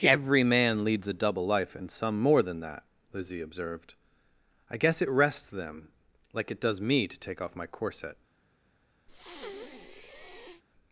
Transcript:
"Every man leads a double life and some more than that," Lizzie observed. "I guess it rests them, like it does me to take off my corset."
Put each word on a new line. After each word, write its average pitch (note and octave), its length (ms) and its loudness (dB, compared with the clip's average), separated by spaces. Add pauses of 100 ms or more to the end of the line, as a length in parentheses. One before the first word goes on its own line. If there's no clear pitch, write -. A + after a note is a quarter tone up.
"Every C#3 420 6
man A#2+ 400 4
leads G#2+ 240 0
a G2 60 -2
double F#2 320 0
life G2 300 0
and F#2 160 -10
some G#2+ 320 -2
more C#3 180 6
than F2 200 -2
that," D2+ 240 -10 (280)
Lizzie F2+ 260 -8
observed. E2+ 540 -8 (720)
"I A#2+ 100 -8
guess D#3 260 2
it D#3+ 80 0
rests C#3 400 2
them, D#2+ 400 -10 (420)
like A2+ 200 -4
it G#2+ 100 -6
does A2 180 0
me A2 300 0
to - 100 -14
take F#2 220 -10
off F2+ 160 -8
my F2 100 -8
corset." - 500 -8 (2750)